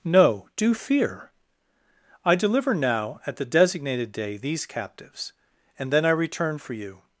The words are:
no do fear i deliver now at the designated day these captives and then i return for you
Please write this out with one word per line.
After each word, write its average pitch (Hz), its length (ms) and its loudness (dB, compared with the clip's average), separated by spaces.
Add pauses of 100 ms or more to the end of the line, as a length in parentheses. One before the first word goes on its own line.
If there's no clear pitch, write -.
no 165 520 4
do 226 180 2
fear - 580 -2 (920)
i 180 100 6
deliver 233 380 0
now 120 540 0
at 135 100 -10
the 139 80 -4
designated 139 680 0
day 104 260 -6
these 143 280 -6
captives - 680 -12 (440)
and 131 140 -6
then 151 140 4
i 165 40 4
return 165 480 -2
for 135 160 -12
you 101 280 -10 (200)